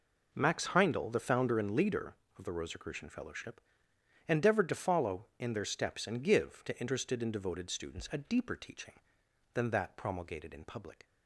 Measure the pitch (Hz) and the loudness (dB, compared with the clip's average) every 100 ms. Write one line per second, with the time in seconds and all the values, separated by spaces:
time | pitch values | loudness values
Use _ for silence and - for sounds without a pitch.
0 | _ _ _ - 147 160 - 170 190 104 | _ _ _ 2 2 2 2 6 6 2
1 | 90 117 - 127 123 113 104 113 202 92 | 0 -2 2 4 4 2 2 2 2 0
2 | - - _ - 98 85 82 - 82 80 | -6 -14 _ -12 -6 -4 -4 -6 -10 -10
3 | 82 - 73 78 117 - _ _ _ _ | -10 -12 -10 -10 -10 -14 _ _ _ _
4 | _ _ - 160 202 220 170 - - 175 | _ _ 0 6 6 6 4 2 2 4
5 | 113 92 - _ 120 110 95 - 104 - | 2 -2 -8 _ -2 -2 -2 -2 -2 -2
6 | - 120 151 170 69 - - - 123 131 | -6 -4 4 4 4 -8 -8 -6 -2 -2
7 | - 120 113 107 95 85 90 - 71 78 | -2 -2 -2 -2 -2 -4 -6 -8 -8 -8
8 | - 143 143 240 - 85 - - - - | -6 -8 0 0 0 -8 -8 -14 -16 -18
9 | _ _ _ _ _ - 117 104 87 - | _ _ _ _ _ -2 0 0 -2 -6
10 | 107 92 87 80 80 73 80 120 85 - | -4 -4 -6 -10 -10 -14 -12 -12 -12 -18
11 | - _ | -20 _